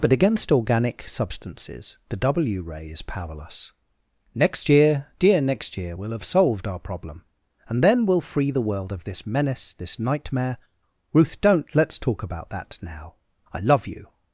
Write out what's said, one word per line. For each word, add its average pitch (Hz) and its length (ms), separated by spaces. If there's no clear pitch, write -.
But 127 100
against 180 400
organic 117 560
substances - 880
the 101 80
W 127 460
ray 80 240
is 78 160
powerless. 78 680
"Next - 340
year, 147 400
dear 185 220
next 135 360
year 87 180
we'll 101 180
have 110 120
solved 127 420
our 92 140
problem, 85 460
and 120 160
then 226 220
we'll 180 160
free 139 280
the 131 120
world 101 320
of 90 100
this - 220
menace, 135 480
this - 260
nightmare. 127 580
Ruth - 300
don't 185 340
let's 156 220
talk - 240
about 87 280
that - 320
now. 78 340
I - 80
love 117 260
you!" - 220